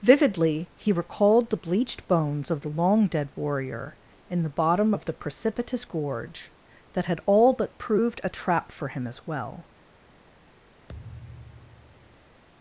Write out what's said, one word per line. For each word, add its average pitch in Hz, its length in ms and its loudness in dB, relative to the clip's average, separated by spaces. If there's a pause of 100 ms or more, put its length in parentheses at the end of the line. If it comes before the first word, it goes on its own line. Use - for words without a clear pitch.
Vividly 190 720 4
he - 160 0
recalled 208 600 2
the 196 100 -2
bleached 202 460 -4
bones 147 420 0
of 151 120 -2
the 156 80 -6
long 180 380 2
dead 147 280 -2
warrior 135 640 -6 (340)
in 175 100 0
the 160 80 -2
bottom 180 440 2
of - 140 -2
the 160 80 -4
precipitous - 720 -6
gorge 143 720 -8 (400)
that 180 140 -2
had 170 200 -2
all 220 260 8
but - 260 -4
proved 226 460 0
a 185 60 -2
trap - 420 -4
for - 160 -8
him 127 180 -8
as 117 200 -12
well. 143 420 -10 (3000)